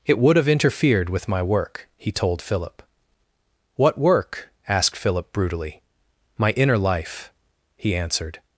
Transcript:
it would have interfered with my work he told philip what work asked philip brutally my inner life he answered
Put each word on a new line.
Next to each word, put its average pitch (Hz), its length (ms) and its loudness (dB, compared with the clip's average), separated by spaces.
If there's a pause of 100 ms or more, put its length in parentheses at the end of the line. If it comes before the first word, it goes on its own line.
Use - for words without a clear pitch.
it 147 120 2
would 143 180 4
have 151 120 4
interfered 139 640 2
with 90 180 -4
my 92 160 -2
work 95 520 -2
he - 160 -6
told 87 300 -2
philip - 400 -6 (920)
what 143 240 2
work 147 500 0 (200)
asked 98 280 0
philip 90 360 -2
brutally 82 480 -4 (560)
my 110 140 2
inner 127 280 2
life 92 540 -4 (420)
he 101 200 -4
answered 85 440 -6 (180)